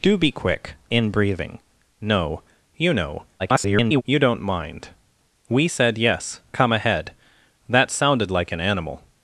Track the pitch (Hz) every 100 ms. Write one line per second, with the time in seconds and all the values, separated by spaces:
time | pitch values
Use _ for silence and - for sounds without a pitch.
0 | 190 208 160 - 95 80 - - _ 117
1 | 110 101 101 87 - - _ _ _ _
2 | 107 104 78 78 _ _ _ _ 170 131
3 | 73 78 - _ 95 131 101 101 117 139
4 | - 143 135 117 98 90 78 - - -
5 | _ _ _ _ _ 120 165 - 120 110
6 | 113 90 - - _ - 123 110 117 85
7 | - - _ _ _ _ - 123 135 -
8 | 143 131 98 90 87 82 90 98 78 65
9 | _ _